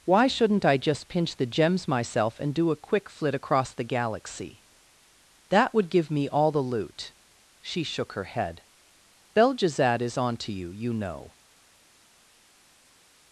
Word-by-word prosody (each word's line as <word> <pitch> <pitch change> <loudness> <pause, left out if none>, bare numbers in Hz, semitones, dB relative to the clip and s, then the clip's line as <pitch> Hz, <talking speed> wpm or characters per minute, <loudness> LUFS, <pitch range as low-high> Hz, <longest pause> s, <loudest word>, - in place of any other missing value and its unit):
Why 195 +8 +6
shouldn't 215 -7 +2
I 140 -3 +6
just 140 +1 -2
pinch 170 -3 -2
the 135 - 0
gems 160 +9 +2
myself 115 -2 -1
and 145 -1 -3
do 165 -1 +2
a - - 0
quick 200 +7 -2
flit 145 -3 -3
across 130 -1 0
the 130 - -5
Galaxy? 115 - -6 0.9
That 200 +4 +5
would 215 -6 +2
give 170 -3 +2
me 145 -2 -1
all 150 +3 +3
the 150 -2 +1
loot." 125 -2 -6 0.5
She - - -4
shook - - -5
her - - -5
head. - - -6 0.7
"Belgezad 190 - +4
is 120 +1 -4
on 125 -2 -1
to 115 - -7
you, 90 -4 -9
you 115 +6 -5
know. 105 -5 -7
140 Hz, 155 wpm, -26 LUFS, 120-175 Hz, 0.9 s, Why